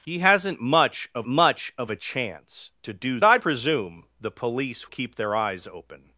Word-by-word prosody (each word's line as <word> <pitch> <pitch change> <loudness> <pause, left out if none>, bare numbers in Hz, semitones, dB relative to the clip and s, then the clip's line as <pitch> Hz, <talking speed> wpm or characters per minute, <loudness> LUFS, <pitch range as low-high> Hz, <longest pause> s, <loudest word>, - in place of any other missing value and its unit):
"He 170 +3 -7
hasn't 190 -3 +4
much 150 +6 +2
of 120 -2 -8
much 160 +6 +3
of - - -7
a - - -4
chance - - -8
to 110 - -11
do 125 +5 -5
I 235 +4 +9
presume 140 - -2
the - - -7
police 120 0 -6
keep 125 -3 -9
their 105 0 -4
eyes 105 -5 -3
open." 70 0 -19
130 Hz, 175 wpm, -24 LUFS, 110-165 Hz, -, I